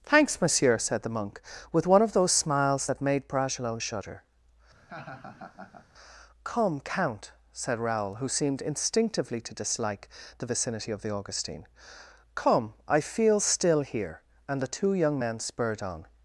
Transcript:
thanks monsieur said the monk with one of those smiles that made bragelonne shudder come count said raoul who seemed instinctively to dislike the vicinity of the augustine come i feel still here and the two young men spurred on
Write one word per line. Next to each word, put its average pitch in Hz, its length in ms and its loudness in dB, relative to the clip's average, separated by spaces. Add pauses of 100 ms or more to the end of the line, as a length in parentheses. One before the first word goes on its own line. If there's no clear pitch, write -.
thanks - 380 4
monsieur 135 360 4
said 113 260 -2
the 113 120 -6
monk 104 260 -6 (300)
with 165 160 2
one 190 140 8
of 220 120 2
those 185 180 4
smiles 139 560 2
that - 160 -4
made 139 260 0
bragelonne 127 540 -2
shudder - 460 -8 (2250)
come 185 360 0
count 131 520 -4 (200)
said 117 280 -4
raoul 107 360 0
who 127 120 -4
seemed 139 340 -2
instinctively 151 800 -2
to - 140 -14
dislike 107 540 -4 (300)
the 131 80 -6
vicinity 113 460 -4
of 98 100 -6
the 110 80 -4
augustine 95 560 -6 (680)
come 139 400 2 (120)
i 151 140 4
feel 214 400 2
still 165 400 2
here 101 420 -6 (240)
and 139 160 -2
the 131 60 -2
two 196 260 0
young 147 260 2
men 113 220 -2
spurred 110 420 -2
on 90 240 -8 (180)